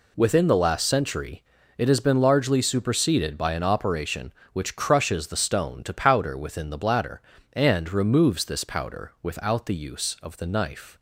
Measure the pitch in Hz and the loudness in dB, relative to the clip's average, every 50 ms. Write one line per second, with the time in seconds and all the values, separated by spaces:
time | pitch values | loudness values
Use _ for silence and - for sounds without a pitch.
0 | _ _ _ - 165 - - 160 180 170 120 92 87 82 80 - - - 135 135 | _ _ _ 0 2 4 4 4 6 6 4 4 4 2 2 0 0 0 0 0
1 | 143 - - 76 69 62 - - _ _ _ _ _ _ _ - 123 127 139 120 | 0 -2 -4 -6 -8 -8 -12 -16 _ _ _ _ _ _ _ -2 2 2 2 4
2 | - 143 135 131 131 131 139 143 123 127 139 131 120 - - 123 - 123 113 - | 4 2 4 4 6 6 4 4 4 2 2 2 2 2 0 0 0 0 -2 0
3 | - 160 165 120 80 76 73 73 80 82 82 82 87 92 104 107 - 101 87 78 | 0 2 2 0 0 -2 -4 -2 -2 -2 0 0 2 2 2 2 2 -2 -2 -2
4 | 76 - - - 64 64 _ _ - _ _ 92 92 - - - - - 147 143 | -4 -6 -6 -8 -8 -12 _ _ -20 _ _ -4 -4 -4 -6 -6 2 2 2 2
5 | - - 104 82 80 - - - - - - 101 85 65 62 62 - - - - | 4 0 -2 -4 -4 -6 -4 -4 -2 0 0 -2 -2 -4 -8 -10 -10 -10 -10 2
6 | - 139 135 110 - 73 65 67 73 71 - 87 78 76 73 76 98 107 117 120 | 4 4 4 4 0 -4 -6 -8 -10 -8 -8 -8 -6 -6 -6 -2 0 0 0 0
7 | 85 65 - - _ _ - - _ _ _ - 143 147 104 85 82 82 92 101 | -2 -4 -10 -16 _ _ -20 -20 _ _ _ 0 2 2 2 2 -2 -2 0 0
8 | 98 104 123 156 170 139 90 - - - 73 73 - - - 82 65 57 - - | 2 4 4 6 4 4 2 0 -6 -6 -6 -6 -6 -4 -4 -6 -6 -6 -10 -12
9 | - - _ _ - 85 76 - - 104 113 120 _ - 101 80 73 67 60 - | -14 -16 _ _ -8 -8 -8 -4 -4 -2 -4 -2 _ -4 -6 -4 -6 -10 -8 -6
10 | - - - - - 85 - - - 85 95 107 98 76 - - - - - _ | -8 -8 -8 -8 -14 -16 -10 -8 -6 -4 -2 -2 -4 -4 -8 -16 -18 -20 -20 _